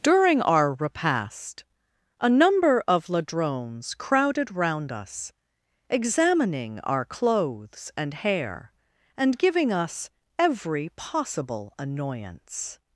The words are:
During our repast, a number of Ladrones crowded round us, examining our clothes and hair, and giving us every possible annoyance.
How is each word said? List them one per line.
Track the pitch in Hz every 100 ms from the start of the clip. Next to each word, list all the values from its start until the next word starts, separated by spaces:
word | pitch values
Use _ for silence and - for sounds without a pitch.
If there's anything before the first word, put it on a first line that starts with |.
During | 294 381 370 294
our | - 160 147
repast, | 131 151 - 160 123 104 - - - _ _ _ _ _ _
a | 240
number | 254 349 392 339 254 -
of | 180 -
Ladrones | 175 160 165 156 135 120 117 -
crowded | - - 269 285 285 285
round | 185 170 156 143
us, | 113 98 - - _ _ _ _ _ _
examining | 247 233 320 339 349 220 143 113 110
our | - 135
clothes | 123 - 240 220 156 110 107 - -
and | - 147
hair, | 147 208 190 117 90 - _ _ _ _
and | - 262 247
giving | 370 339 277
us | 185 165 - - _ _ -
every | 339 233 165 151 156
possible | - - 320 277 - 131 110 101 -
annoyance. | 139 143 139 123 98 82 _ - - - _